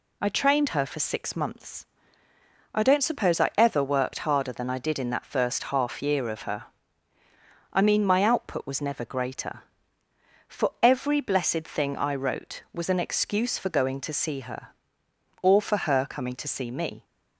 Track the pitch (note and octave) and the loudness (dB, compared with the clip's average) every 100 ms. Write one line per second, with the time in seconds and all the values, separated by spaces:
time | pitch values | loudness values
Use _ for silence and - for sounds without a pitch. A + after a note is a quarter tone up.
0 | _ _ G#3 - C#4 D4 D4 D3+ C#3 - | _ _ -2 2 2 2 2 0 -2 -4
1 | - - - E3 C#3+ - - - - _ | -4 -6 -6 -4 -4 -4 -16 -18 -20 _
2 | _ _ _ _ _ _ _ - A3 C#4+ | _ _ _ _ _ _ _ 0 4 4
3 | - C#4 F#3+ E3+ D#3 - A3+ D3+ C3+ C#3 | 2 0 2 4 2 4 4 4 2 0
4 | C3 - D#3+ C#3+ C3+ B2 B2 B2+ D#3 D3 | 0 -2 0 0 0 -4 -4 -2 -2 -2
5 | B2 A#2+ - C3 B2 - - C#3 B2 - | -2 -2 -2 0 0 -2 -2 0 0 -2
6 | C#3+ C#3+ A#2+ A2 - G#2 - _ _ _ | -2 0 -2 -4 -6 -6 -8 _ _ _
7 | _ _ _ _ - - _ F#3 G#3 G#3 | _ _ _ _ -20 -20 _ 2 4 4
8 | G3+ F#3 G#3 B3 - - - C#3 C#3+ C#3 | 4 4 4 2 -2 -8 -6 -4 -4 -4
9 | A#2 B2+ B2+ C3 - - - _ _ _ | -4 -2 -4 -4 -8 -10 -18 _ _ _
10 | _ _ _ _ _ - A3+ _ B3 B3+ | _ _ _ _ _ -2 -2 _ 4 6
11 | C#4+ D4 B3+ F#3 - E3 D#3+ - C#3+ C#3 | 2 -2 2 0 0 -4 -4 -2 -2 -2
12 | C#3+ C#3 C3 - - - _ E3+ E3+ F#3 | -2 0 -2 -4 -8 -16 _ -6 -2 0
13 | - - - G#3 A#3+ - F#3 D3+ C3 C3+ | 0 -4 -2 -2 -2 -4 -2 0 0 -2
14 | - D3 - C#3 A#2 A#2 - _ _ _ | -6 -4 -4 -6 -8 -10 -12 _ _ _
15 | _ _ _ _ F#3 G3+ - G3 - C3+ | _ _ _ _ 4 4 4 -2 2 2
16 | C3 - B2+ B2+ - - A#2+ C3 D#3 A2 | 2 -4 -6 -6 -8 -6 -6 -4 -6 -8
17 | _ _ _ | _ _ _